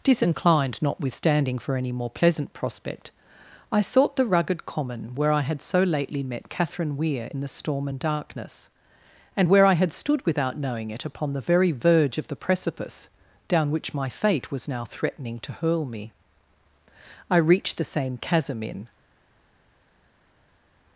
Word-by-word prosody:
Disinclined 165 - +3
notwithstanding 145 -2 +1
for 135 - -3
any 130 -1 -2
more 120 -1 -4
pleasant 155 +3 +1
prospect, - - -6 0.6
I 210 - +4
sought 260 +7 +4
the 260 - +3
rugged 180 -4 +1
common 125 -4 -6
where 150 +2 +2
I 150 0 +3
had 145 +1 -3
so 180 +2 +3
lately 145 -5 -1
met 125 -3 -7
Catherine 160 -3 -2
Weir 140 -6 -2
in 140 - -5
the 140 - -5
storm 140 +1 -2
and 135 -1 -5
darkness, 150 +1 -5 0.7
and 190 -3 +4
where 195 +3 +8
I 195 -1 +7
had 175 -1 +2
stood 290 - 0
without 145 -5 0
knowing 120 -6 -4
it 110 +3 -7
upon 150 -2 -5
the 140 - -3
very 175 +4 +4
verge 150 -1 +4
of 155 - -4
the 145 - -6
precipice 185 +4 -2 0.4
down 160 -6 +2
which 155 0 -3
my 135 -2 -2
fate 180 - 0
was 135 +1 -4
now 125 -4 -4
threatening 120 0 -5
to - - -8
hurl 165 -1 0
me. 110 -4 -9 1.2
I 180 - +5
reached 175 +3 +4
the 165 - 0
same 135 -3 -3
chasm 140 -4 -1
in 110 0 -8
150 Hz, 160 wpm, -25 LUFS, 130-170 Hz, 1.2 s, where